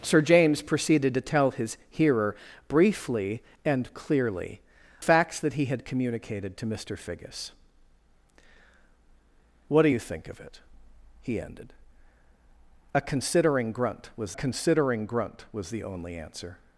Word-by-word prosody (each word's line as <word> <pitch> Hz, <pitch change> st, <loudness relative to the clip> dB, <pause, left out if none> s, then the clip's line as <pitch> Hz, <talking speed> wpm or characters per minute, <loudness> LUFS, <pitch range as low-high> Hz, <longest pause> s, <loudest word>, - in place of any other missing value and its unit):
Sir 160 Hz, -4 st, +6 dB
James 160 Hz, -2 st, +7 dB
proceeded 155 Hz, -3 st, +2 dB
to 130 Hz, -, 0 dB
tell 140 Hz, 0 st, +3 dB
his 115 Hz, -4 st, -6 dB
hearer, 115 Hz, -10 st, +2 dB, 0.3 s
briefly 130 Hz, -, +2 dB, 0.2 s
and 135 Hz, -5 st, -1 dB
clearly, 125 Hz, -, -2 dB, 0.4 s
facts 165 Hz, 0 st, +4 dB
that 150 Hz, -4 st, -2 dB
he 145 Hz, -1 st, 0 dB
had 130 Hz, -2 st, -5 dB
communicated 115 Hz, -6 st, -5 dB
to -, -, -8 dB
Mister 110 Hz, -2 st, -6 dB
Figgis. -, -, -10 dB, 2.2 s
"What 155 Hz, +2 st, +6 dB
do 155 Hz, -, +6 dB
you 130 Hz, -5 st, +4 dB
think 100 Hz, -, -10 dB
of -, -, -14 dB
it?" -, -, -19 dB, 0.6 s
he -, -, -4 dB
ended. -, -, -16 dB, 1.2 s
A 140 Hz, -, +5 dB
considering 140 Hz, -3 st, +1 dB
grunt 120 Hz, 0 st, -4 dB
was 105 Hz, -7 st, -8 dB
considering 130 Hz, -, 0 dB
grunt 120 Hz, -2 st, -5 dB
was 105 Hz, -6 st, -9 dB
the 110 Hz, -3 st, -7 dB
only 85 Hz, -3 st, -10 dB
answer. 80 Hz, -2 st, -13 dB
130 Hz, 130 wpm, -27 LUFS, 110-150 Hz, 2.2 s, James